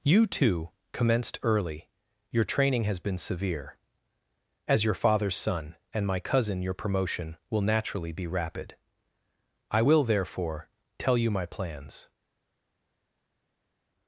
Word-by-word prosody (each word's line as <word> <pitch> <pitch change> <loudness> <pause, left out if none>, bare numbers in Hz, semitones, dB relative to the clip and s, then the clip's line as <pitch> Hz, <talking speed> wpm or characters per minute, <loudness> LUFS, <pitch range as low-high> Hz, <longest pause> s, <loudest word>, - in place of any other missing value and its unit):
You, 190 +11 +7
too, 90 - +1 0.2
commenced 120 0 +2
early, 90 -9 0 0.4
your 115 -1 +3
training 130 -2 +2
has 100 -3 -1
been 95 0 -3
severe. 85 -6 -2 0.9
As 110 - +4
your 110 -3 +2
father's 100 +1 +2
son 80 -2 0 0.2
and 105 -2 -1
my 95 -2 -1
cousin 105 -6 +1
your 95 0 -2
promotion 95 -5 -2 0.2
will 110 -1 +1
naturally 100 -5 0
be 90 +2 -6
rapid. 85 -1 -5 1.0
I 110 +1 +4
will, 150 +5 +6
therefore, 90 - -2 0.3
tell 125 -2 +3
you 115 -1 +1
my 95 -4 -2
plans. 80 -7 -8
100 Hz, 125 wpm, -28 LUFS, 85-115 Hz, 1.0 s, You